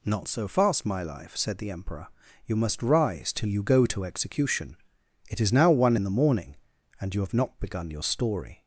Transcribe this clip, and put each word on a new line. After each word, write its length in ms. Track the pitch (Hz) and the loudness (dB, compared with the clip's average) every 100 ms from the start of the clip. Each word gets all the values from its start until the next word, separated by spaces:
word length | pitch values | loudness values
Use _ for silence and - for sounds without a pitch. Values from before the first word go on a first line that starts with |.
Not 240 | 107 104 - | -2 -2 -4
so 200 | - 101 | -6 -2
fast, 380 | - 202 - | 2 2 2
my 180 | 104 95 | -2 -4
life, 340 | 85 73 82 - | -4 -8 -12 -6
said 220 | - 101 | -6 -4
the 120 | 104 | -8
emperor, 360 | 87 - 78 92 _ - - | -8 -8 -8 -12 _ -20 -20
you 100 | - | -4
must 260 | 110 113 - | 0 0 0
rise 500 | 117 156 139 85 - | 2 4 2 -2 -8
till 180 | - 107 | -4 -2
you 120 | 101 | -2
go 240 | 101 131 | 4 6
to 180 | 120 - | 6 0
execution; 720 | 92 - - - 143 - 69 - _ _ _ _ - | -6 -6 -6 -2 -2 -2 -6 -14 _ _ _ _ -12
it 100 | 95 | -2
is 140 | 107 | 2
now 180 | 123 170 | 6 6
one 240 | 143 123 | 6 4
in 120 | 113 | 2
the 40 | 98 | 2
morning, 460 | 101 151 113 69 71 _ _ _ _ | 2 2 2 -2 -18 _ _ _ _
and 120 | 95 | -4
you 80 | 98 | -4
have 120 | 98 | -2
not 260 | 117 131 _ | 0 -2 _
begun 320 | - 92 82 | -6 -6 -6
your 140 | 76 | -6
story. 520 | - - 120 98 65 - | -6 -2 -2 -2 -6 -16